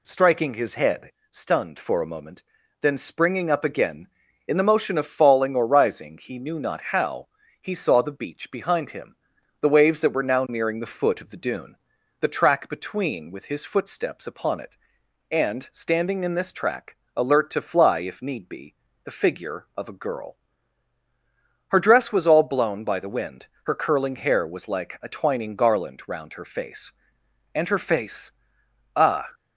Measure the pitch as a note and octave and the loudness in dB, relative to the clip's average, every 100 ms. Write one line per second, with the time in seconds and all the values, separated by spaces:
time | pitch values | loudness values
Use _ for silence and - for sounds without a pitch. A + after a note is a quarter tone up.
0 | - - F3+ E3 D3+ A2+ A#2 - C3 - | -14 4 4 4 -2 -4 -6 0 0 0
1 | - _ _ - - D#3+ F2+ D2 - F#2 | -8 _ _ -12 0 0 0 -12 -2 -2
2 | D#2+ D#2+ D2+ F2+ _ _ _ _ D3 C#3 | -2 -8 -12 -20 _ _ _ _ 0 0
3 | - - E3+ F#3+ E3+ D3 D3 C3+ F#2+ D2+ | -6 0 0 2 0 0 0 0 0 -2
4 | F2+ _ _ _ - F3 G3 G#3+ G#3+ E3+ | -18 _ _ _ -4 0 4 2 2 -4
5 | C#3+ - D3 C3+ C3+ C3 A#2 C#3+ A#2+ - | -4 6 6 8 4 0 4 6 6 0
6 | D2+ D#2+ - B2+ C3+ E3 A#2 D#2 - F#3+ | -14 -18 -14 -12 -8 -6 -4 -6 -4 -2
7 | F#2 C2 - _ _ _ - F3+ - B2 | -2 -4 -14 _ _ _ -8 -2 4 4
8 | B2+ C#3 G2 - - B2 C3+ F3 D3 G2+ | 2 -6 -12 -12 -14 -10 -2 -2 -2 -12
9 | A1+ _ _ _ _ _ D3 D3+ D3+ D#3+ | -14 _ _ _ _ _ 6 8 6 4
10 | D3+ B2+ C3 C3 B2+ A#2 A2 A2 A#2 - | 0 0 0 0 0 -2 -2 -4 -10 -2
11 | B2+ - F#2 F#2 B2+ G2+ C#2 - _ _ | 0 0 -8 -6 -6 -6 -10 -20 _ _
12 | _ _ D3+ - D#3+ C#3 - D3 - G#3 | _ _ -4 2 2 2 -6 -12 -8 -4
13 | F3+ F#2 D#2 F#2+ - C#3+ - G3+ - - | -4 -4 -10 -14 -8 -8 -2 -2 -2 -6
14 | E2 - - - D#3 F#2 A#1+ - _ _ | -6 -8 -14 -6 -4 -4 -10 -20 _ _
15 | _ _ _ D#3+ A#2 A#2 - - - E3 | _ _ _ -2 -2 -4 -10 -12 -2 -2
16 | F3 G3 F3+ F3 - - G2 B1+ - _ | 0 -2 -2 -2 -4 -4 -4 -6 -16 _
17 | _ - B2+ D3 D3+ D3 - E3+ C#3+ E2+ | _ -4 2 2 2 -6 -2 4 4 4
18 | F2+ - C3 B2 F2 C2 D2 _ _ _ | -6 -8 -8 -8 -10 -16 -16 _ _ _
19 | - - F#3+ G#2+ E2 E2+ _ - G2+ G2 | -16 -2 -2 -2 -10 -10 _ -10 -10 -8
20 | G#2 D2+ G1+ _ _ _ _ _ _ _ | -8 -8 -12 _ _ _ _ _ _ _
21 | _ _ _ _ _ _ _ F#3+ G3+ B3 | _ _ _ _ _ _ _ 2 6 4
22 | A#3+ G3+ D#3+ D#3 C#3+ C3 A2+ G2+ A2 F#2+ | 4 0 6 6 6 0 0 -2 -4 -4
23 | F#2+ A#2+ E2+ C2 - _ - D3 - C#3+ | -4 -6 -6 -12 -20 _ -6 -4 0 0
24 | C3+ C3 D3+ A2+ D#2+ F2+ G#2+ F#2+ F2+ - | 0 -4 0 0 0 -8 -4 -6 -6 -12
25 | A#2+ - D3+ C3 A2 G#2 A#2+ G#2 D#2+ C2 | -14 -2 -2 -2 -6 2 2 2 -2 -12
26 | - E2+ D#2 - F2 - D#2 - - _ | -10 -10 -10 -16 -10 -8 -8 -10 -12 _
27 | _ _ _ _ _ D3+ F3 G3 - D#3 | _ _ _ _ _ -6 -4 -4 0 -2
28 | G#2+ - - _ _ _ _ _ _ - | -2 -8 -10 _ _ _ _ _ _ 2
29 | D3+ D#2+ - - _ | 2 2 -8 -18 _